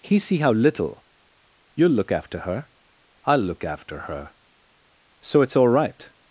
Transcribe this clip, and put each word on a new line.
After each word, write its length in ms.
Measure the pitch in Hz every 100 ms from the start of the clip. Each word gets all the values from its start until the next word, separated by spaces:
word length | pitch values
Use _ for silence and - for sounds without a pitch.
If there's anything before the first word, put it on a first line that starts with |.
He 180 | - 202
see 180 | - 170
how 140 | 147
little. 520 | 110 135 - 78 - _ _ _ _ _ _ _
"You'll 160 | - 175
look 200 | 120 -
after 280 | 85 - 90
her." 280 | 90 101 151 _ _ _ _ _
"I'll 140 | - 143
look 240 | 92 82
after 380 | 82 76 - 73
her." 320 | - 73 71 _ _ _ _ _ _ _ _ _
"So 200 | - 151
it's 140 | 131
all 140 | 139 123
right." 420 | 131 147 - - _ _